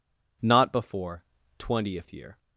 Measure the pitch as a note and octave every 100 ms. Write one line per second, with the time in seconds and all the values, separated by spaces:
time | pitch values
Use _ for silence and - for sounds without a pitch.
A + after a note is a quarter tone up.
0 | _ _ _ _ A2+ A#2+ C3 B2 - G2
1 | F2+ E2+ _ _ _ _ - A2+ G#2 F2
2 | - C#2+ A#1+ - _